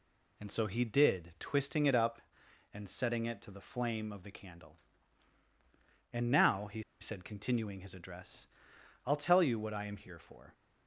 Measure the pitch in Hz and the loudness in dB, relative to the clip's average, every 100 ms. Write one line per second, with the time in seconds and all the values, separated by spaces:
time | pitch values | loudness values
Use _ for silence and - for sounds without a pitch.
0 | _ _ _ _ 104 - 107 107 120 139 | _ _ _ _ -4 0 0 2 2 6
1 | 143 95 82 - - 143 139 156 147 123 | 6 4 -8 -14 -2 0 0 2 4 4
2 | 117 - _ _ - - _ 104 104 - | 4 0 _ _ -20 -20 _ -10 -8 -2
3 | 120 117 117 110 - 98 - 123 120 110 | 0 0 -2 -4 -10 -14 -8 -2 0 0
4 | 107 101 95 - 95 85 78 - _ _ | -4 -6 -10 -12 -14 -12 -16 -20 _ _
5 | _ _ _ _ _ _ _ _ _ _ | _ _ _ _ _ _ _ _ _ _
6 | _ 117 120 143 175 98 104 110 - _ | _ -2 2 6 6 4 -4 -6 -8 _
7 | - 98 - 101 - 120 107 98 92 95 | -6 -6 -6 -6 0 0 0 -6 -8 -10
8 | 87 90 - - - _ - - - _ | -10 -12 -12 -14 -14 _ -20 -20 -20 _
9 | 123 147 - 180 156 113 107 104 104 101 | 0 0 6 6 6 2 -2 -4 -4 -6
10 | 92 85 - 64 67 _ _ _ | -10 -14 -14 -18 -18 _ _ _